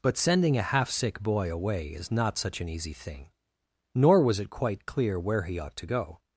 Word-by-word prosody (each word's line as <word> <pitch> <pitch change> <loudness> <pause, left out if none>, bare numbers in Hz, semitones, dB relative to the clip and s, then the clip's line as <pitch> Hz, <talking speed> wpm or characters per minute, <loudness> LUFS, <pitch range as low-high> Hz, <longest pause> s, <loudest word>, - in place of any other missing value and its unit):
But 130 -2 +1
sending 170 -5 +4
a 110 - 0
half 135 -2 +1
sick 115 -5 -1
boy 105 -5 -1
away 90 -2 -3
is 85 +4 -11
not 115 -2 0
such 90 -2 -3
an 85 - -7
easy 80 -1 -7
thing, 75 -2 -14 0.7
nor 165 +9 +8
was 110 -7 +2
it 100 - -7
quite 110 -7 -4
clear 105 -9 -1
where 105 +4 -1
he 90 0 -6
ought 75 -3 -12
to - - -9
go. - - -4
105 Hz, 215 wpm, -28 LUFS, 85-125 Hz, 0.7 s, nor